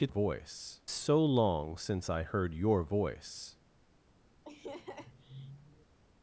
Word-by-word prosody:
It 140 Hz, -, +2 dB
voice 100 Hz, -5 st, -4 dB
so 150 Hz, +2 st, +4 dB
long 90 Hz, -, +2 dB
since 90 Hz, 0 st, -3 dB
I 80 Hz, 0 st, -1 dB
heard 90 Hz, -1 st, -2 dB
your 95 Hz, +3 st, +3 dB
voice. 100 Hz, +4 st, -4 dB
100 Hz, 85 wpm, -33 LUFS, 85-110 Hz, -, so